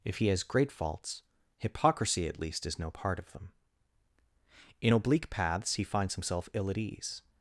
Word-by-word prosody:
If 100 -3 -4
he 110 - +3
has 95 -2 +3
great 135 +2 +3
faults, 80 - -5 0.3
hypocrisy - - +3
at - - -7
least 80 +1 -4
is 85 -1 -4
no 80 -1 -4
part - - -3
of - - -14
them. - - -15 1.3
In 115 0 +7
oblique 125 +8 +4
paths 85 +6 +1
he 105 - 0
finds 100 -1 -1
himself 90 -1 -3
ill 100 -3 -1
at 95 - -2
ease. 110 -2 -5
95 Hz, 180 wpm, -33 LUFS, 85-110 Hz, 1.3 s, In